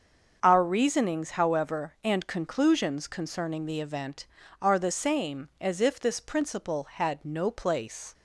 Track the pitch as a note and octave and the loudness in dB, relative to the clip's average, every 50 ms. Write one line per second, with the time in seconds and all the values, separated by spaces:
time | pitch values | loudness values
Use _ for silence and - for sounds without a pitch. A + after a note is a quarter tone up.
0 | _ _ _ _ _ _ _ _ - F#3 F#3 F#3 F3+ E3+ F#3 A3 C4 C#4+ - D4+ | _ _ _ _ _ _ _ _ 6 8 8 8 6 4 2 2 2 4 4 2
1 | A#3 F#3 E3 D#3+ D#3+ - - - E3+ E3 E3 D#3 D#3 C#3+ D#3+ D3+ D3 D#3+ _ _ | 2 2 0 -2 -6 -6 0 2 2 4 4 2 0 0 -4 -6 -6 -8 _ _
2 | - A3 G#3 F#3 - - - F3+ D#3+ - - - C#4 D#4 D#4+ - G#3 D#3 C#3 D3 | -2 0 0 0 -2 -4 -6 -6 -6 -4 0 2 4 4 4 4 2 -2 -2 -4
3 | - - - - E3 D#3 - - E3+ E3 D#3+ D#3 D#3 D#3 D#3 D#3 D3+ D3 D3+ C#3+ | -8 -8 -8 -8 -8 -6 -4 -6 -4 -4 -4 -4 -4 -4 -4 -4 -4 -4 -6 -6
4 | C#3 C3+ C#3+ - - _ _ - - - - _ - G3 G3 F#3 F3+ F3+ F3 - | -6 -8 -10 -12 -18 _ _ -20 -20 -20 -14 _ 2 2 2 4 2 -2 -2 0
5 | - C#4+ D#4 D4 G3 D3+ C#3 C#3 C#3+ - _ _ F#3 F#3+ F3+ F3 A3+ C#4 C#4 - | -2 0 0 0 -2 -4 -6 -8 -10 -14 _ _ -4 -4 0 2 0 0 0 0
6 | - A#3+ - - - - - D4+ D4 - - G3+ _ - D#3+ D3 C#3 - - - | -2 -2 -2 -2 -10 -4 -2 -2 -2 -2 -6 -8 _ -4 -4 -4 -4 -8 -4 -2
7 | F3 D#3+ D3 C#3+ - D3 D3+ D#3+ F3 A3 A#3 - - F#3 E3 C3+ A2+ A2 - - | -2 -2 -2 -4 -8 -8 -4 -2 -2 -2 -4 -2 -2 0 0 0 -4 -8 -14 -16
8 | - - - _ | -16 -16 -18 _